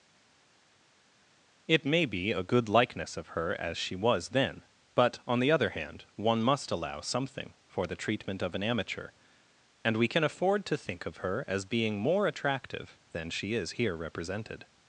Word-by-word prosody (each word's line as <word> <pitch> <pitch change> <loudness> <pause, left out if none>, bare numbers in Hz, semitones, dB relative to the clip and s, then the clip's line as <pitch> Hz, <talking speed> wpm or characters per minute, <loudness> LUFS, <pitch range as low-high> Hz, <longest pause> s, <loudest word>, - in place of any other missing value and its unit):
It 160 -3 +5
may 165 +4 +5
be 100 -4 -1
a 95 - 0
good 120 +3 +2
likeness 115 +3 +3
of - - -9
her - - -2
as - - -4
she - - -2
was 115 +6 +2
then, 130 - +1 0.3
but, 125 -1 +5
on 120 -1 +2
the 130 +4 +5
other 160 - +5
hand, - - -8
one 115 +2 +2
must 140 +3 +2
allow - - -4
something 130 +2 -4
for - - -3
the - - -7
treatment 100 -3 -4
of 90 0 -3
an 100 - -3
amateur, 115 +2 -2 0.7
and 115 -1 +2
we 115 +1 +5
can 170 +6 +2
afford 190 +6 +2
to 155 - 0
think - - -8
of - - -8
her - - -2
as 95 +1 -2
being 110 0 0
more 195 - +3
attractive 135 -2 -3
than 85 -1 -6
she 100 +7 -2
is 115 - -2
here 115 -8 0
represented. 85 +6 -7
115 Hz, 175 wpm, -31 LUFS, 100-135 Hz, 0.7 s, It